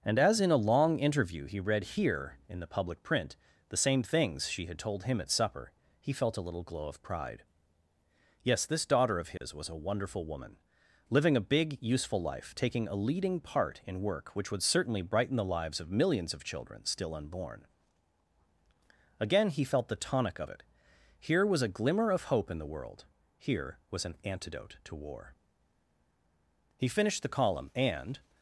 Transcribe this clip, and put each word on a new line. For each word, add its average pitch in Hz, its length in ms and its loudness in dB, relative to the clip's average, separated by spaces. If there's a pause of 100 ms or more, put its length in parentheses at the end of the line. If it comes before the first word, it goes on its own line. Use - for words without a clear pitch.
And 107 140 4
as 202 240 6
in 185 100 6
a 151 60 8
long 131 420 6
interview 107 460 2
he 101 140 -4
read 104 360 0
here 82 420 0 (120)
in 90 100 -8
the 85 80 -6
public 87 360 -4
print 92 320 -2 (340)
the - 80 -4
same 135 260 4
things 107 460 0
she - 180 -6
had 87 120 -8
told 101 260 -4
him 123 160 0
at - 100 -8
supper, - 420 -2 (280)
he 143 120 -4
felt 117 260 0
a 98 40 -4
little 87 220 -6
glow 76 240 -8
of - 140 -12
pride. 67 420 -8 (960)
Yes, 120 240 2
this 160 200 -2
daughter 120 340 4
of 82 100 -6
his - 240 -10
was 76 140 -8
a 82 80 -8
wonderful 95 480 -4
woman, 67 320 -8 (540)
living 147 260 6
a 107 160 0
big 151 300 2
useful 117 400 0
life, - 340 -6
taking 117 320 -2
a 98 80 -4
leading 175 440 0
part - 440 -2
in 92 180 -6
work 95 280 -4
which 101 200 -4
would 101 120 -2
certainly 110 400 2
brighten 113 340 2
the 107 80 2
lives 85 360 -2
of 82 100 -10
millions 107 420 2
of - 120 -10
children 57 420 -10
still 82 280 -4
unborn. 76 520 -8 (1500)
Again 185 300 4
he 143 160 0
felt 127 240 2
the 107 60 0
tonic - 440 0
of - 100 -6
it. - 140 -14 (580)
Here 180 260 2
was 165 180 2
a 110 40 2
glimmer 170 440 2
of 180 120 0
hope 107 280 0
in 82 80 -4
the 76 60 -6
world, 65 400 -10 (340)
here 78 400 -4 (100)
was 92 160 -4
an 85 180 -8
antidote 87 600 -8
to - 100 -14
war. 73 400 -12 (1400)
He 131 100 2
finished 208 360 0
the - 120 -6
column 85 380 0
and 104 460 -2 (220)